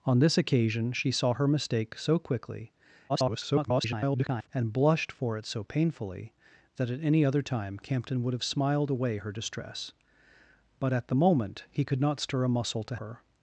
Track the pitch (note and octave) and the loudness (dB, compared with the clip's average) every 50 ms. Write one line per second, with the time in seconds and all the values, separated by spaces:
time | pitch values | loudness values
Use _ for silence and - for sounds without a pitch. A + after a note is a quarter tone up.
0 | _ C3+ B2+ B2 C#3+ E3 - - B2+ - C#3+ B2 A2+ A2 G#2+ A#2 A2+ A#2+ A#2+ - | _ 4 6 6 6 6 6 2 2 4 4 4 4 2 2 0 -2 -2 -2 -2
1 | - - A#2+ - - B2 A#2 B2 C#3+ C#3 D3 D3 - - B2+ A2+ A2 - - - | -2 -2 0 2 2 0 2 2 2 2 2 2 0 -2 -2 -2 -2 -4 -8 -6
2 | - - D#3 F3 - - C3+ A2 - - G#2 G#2+ A2+ - _ _ _ _ - _ | 0 0 0 0 0 -2 -4 -4 -4 -10 -12 -12 -14 -16 _ _ _ _ -20 _
3 | _ _ C#3 - C3+ B2+ A2 - - - C#3 - - - B2+ B2+ - A2+ A#2+ G#2+ | _ _ 0 0 0 0 0 -4 -4 0 0 0 0 2 0 0 0 -2 -4 -2
4 | A#2+ C#3 C#3 B2 C3+ - C3+ A2 - _ - C3+ A#2+ A2 G#2 C3 C3+ D3+ D#3+ D#3 | -2 -2 0 0 0 -2 -2 -4 -6 _ -4 -4 -4 -2 0 2 4 4 4 2
5 | - - - _ C3+ A#2 A2 G#2+ A2 - - A#2 G2+ _ - D3 E3 E3 C#3+ - | -2 -8 -6 _ -4 -4 -4 -4 -6 -6 -8 -8 -8 _ -2 0 0 0 0 -4
6 | A2+ F#2+ F2+ G2 G#2 A2+ _ _ _ - - _ _ _ _ - C3 A#2 B2 C#3 | -8 -8 -8 -10 -12 -14 _ _ _ -20 -20 _ _ _ _ -6 -4 -4 -4 -4
7 | D#3+ D3+ D3+ D#3+ D3 C3+ C3+ D3 C3 - C3 A#2 G2+ G2 G2 G2 - - C3+ B2+ | 0 2 4 4 4 4 2 0 0 0 -4 -4 -2 -4 -8 -10 -6 -4 -2 -2
8 | A2+ - C3 B2 A#2+ B2+ B2+ A#2+ - - - C#3+ C#3 C#3 D3 D3 D3 C3+ C#3 A#2 | -2 -2 -2 -2 0 -2 -2 -2 -4 -4 0 0 2 2 2 0 0 0 0 0
9 | C3 B2 G#2+ G2+ F#2+ G#2+ G2+ A2+ A2 - - A#2+ - - - - - - - _ | 0 -2 -2 -2 -4 -6 -8 -6 -8 -8 -8 -8 -10 -10 -10 -12 -12 -12 -14 _
10 | _ _ _ _ _ _ _ - - _ _ _ _ _ _ _ C#3 C3 B2+ A#2+ | _ _ _ _ _ _ _ -20 -20 _ _ _ _ _ _ _ -2 0 0 0
11 | - - B2+ C3 E3 F#3+ F3 C3 A2 F#2+ G#2 - - _ _ - C#3 - C#3 B2+ | 0 0 2 4 6 6 6 4 2 -2 -8 -14 -18 _ _ -2 0 0 0 0
12 | C#3 D3 D3 C#3 - - - B2+ B2+ B2 A#2+ A#2+ A2+ - - A#2 A2 - A#2+ G#2+ | 2 0 0 -2 -6 -4 -2 0 2 2 2 2 0 -2 -4 -4 -4 -6 -8 -8
13 | A2 G#2+ A#2 - _ _ _ _ | -8 -12 -12 -14 _ _ _ _